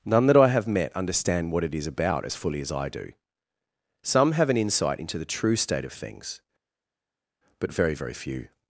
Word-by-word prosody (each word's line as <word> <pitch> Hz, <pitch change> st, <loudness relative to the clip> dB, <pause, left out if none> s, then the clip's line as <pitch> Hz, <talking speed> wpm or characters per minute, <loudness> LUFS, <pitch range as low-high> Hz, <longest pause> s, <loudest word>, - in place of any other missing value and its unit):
None 115 Hz, +3 st, +4 dB
that 145 Hz, 0 st, +8 dB
I 135 Hz, -1 st, +10 dB
have 120 Hz, -3 st, 0 dB
met 95 Hz, -5 st, -1 dB
understand 90 Hz, -2 st, -1 dB
what 85 Hz, +1 st, -1 dB
it 80 Hz, -1 st, -4 dB
is 75 Hz, -2 st, -5 dB
about 80 Hz, -5 st, -2 dB
as -, -, -5 dB
fully 75 Hz, -, -5 dB
as 70 Hz, -, -6 dB
I 70 Hz, 0 st, -4 dB
do. -, -, -11 dB, 0.9 s
Some 135 Hz, +4 st, +4 dB
have 160 Hz, -2 st, +2 dB
an 130 Hz, -, +3 dB
insight 105 Hz, -3 st, +1 dB
into -, -, -7 dB
the -, -, -10 dB
true 110 Hz, 0 st, +1 dB
state 70 Hz, -11 st, -1 dB
of 65 Hz, -, -12 dB
things, -, -, -11 dB, 1.2 s
but -, -, -5 dB
very 75 Hz, -2 st, 0 dB
very -, -, -8 dB
few. 65 Hz, -2 st, -9 dB
90 Hz, 200 wpm, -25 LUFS, 75-115 Hz, 1.2 s, I